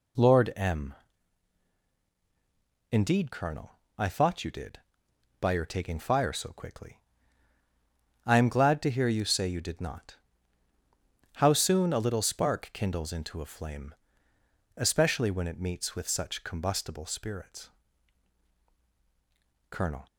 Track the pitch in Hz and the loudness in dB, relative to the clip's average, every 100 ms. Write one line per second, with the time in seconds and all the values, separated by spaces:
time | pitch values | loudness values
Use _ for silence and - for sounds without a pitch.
0 | _ - 120 131 107 - 95 80 69 - | _ 4 8 8 6 0 -2 0 -6 -12
1 | _ _ _ _ _ _ _ _ _ _ | _ _ _ _ _ _ _ _ _ _
2 | _ _ _ _ _ _ _ _ _ 113 | _ _ _ _ _ _ _ _ _ 2
3 | 98 190 160 - 87 76 - _ _ - | 4 2 0 -6 -6 -6 -12 _ _ -4
4 | 98 - 156 - - - 52 - _ _ | -4 2 2 2 -8 -10 -14 -16 _ _
5 | _ _ _ _ 95 90 78 92 90 80 | _ _ _ _ 0 0 -2 -6 -6 -8
6 | - 131 98 - - - - - - - | -2 0 0 -4 -10 -12 -16 -16 -20 -20
7 | _ _ _ _ _ _ _ _ _ _ | _ _ _ _ _ _ _ _ _ _
8 | _ _ - 117 120 127 139 151 151 123 | _ _ 4 6 6 6 4 4 0 0
9 | 123 110 104 - 92 87 82 80 87 - | 0 0 0 0 0 -2 -6 -8 -8 -10
10 | - - _ _ _ _ _ _ _ _ | -18 -20 _ _ _ _ _ _ _ _
11 | _ _ _ - 143 151 - 185 180 131 | _ _ _ 2 4 4 4 4 4 2
12 | 117 113 - - 147 117 - - 98 87 | 0 0 -2 0 -2 -2 -8 -4 -2 -2
13 | 80 82 78 85 73 - 80 71 69 - | -4 -6 -8 -10 -10 -10 -10 -10 -12 -18
14 | _ _ _ _ _ _ _ - 123 - | _ _ _ _ _ _ _ -4 -2 2
15 | 156 - 110 92 87 82 90 87 - - | 2 2 0 0 -2 -2 -4 -4 -6 -6
16 | - - 82 - - 85 95 95 - 78 | -6 -6 -6 -8 -8 -4 -2 -4 -6 -12
17 | 78 - 110 101 - - - _ _ _ | -10 -10 -8 -10 -12 -18 -20 _ _ _
18 | _ _ _ _ _ _ _ _ _ _ | _ _ _ _ _ _ _ _ _ _
19 | _ _ _ _ _ _ _ - 90 67 | _ _ _ _ _ _ _ -4 -4 -4
20 | - | -12